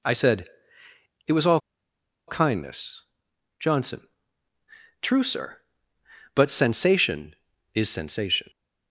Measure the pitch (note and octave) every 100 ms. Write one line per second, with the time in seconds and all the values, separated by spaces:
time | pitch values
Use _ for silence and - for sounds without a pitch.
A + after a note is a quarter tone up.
0 | C3 A#2 C3 G#2 F2+ _ _ _ - _
1 | _ _ - D#3 E3 E3 _ _ _ _
2 | _ _ - - D#3 G2+ C#2+ - - -
3 | _ _ _ _ _ _ D#3+ D3 B2 -
4 | _ _ _ _ _ _ _ - - _
5 | - C4+ B3+ - C2+ - _ _ _ _
6 | _ - - - C#3+ - B2+ A2+ F3+ F#3+
7 | - D2+ D2+ _ _ _ _ A2 A2 -
8 | D#2 - G2 - - _ _ _ _